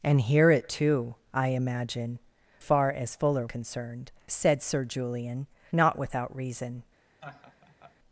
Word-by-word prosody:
And 145 -2 +5
hear 150 +7 +6
it 145 -7 +5
too, 140 -6 0 0.2
I 130 0 +1
imagine, 120 -2 -3 0.4
far 140 -2 +3
as 125 -4 -6
Fuller 145 -5 0
concerned," 120 +1 -9 0.2
said 145 -4 +2
Sir 140 -4 -1
Julian, 120 +2 -6 0.2
not 165 -3 +4
without 130 -1 -5
reason. 125 -2 -8
130 Hz, 120 wpm, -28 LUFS, 120-140 Hz, 0.4 s, hear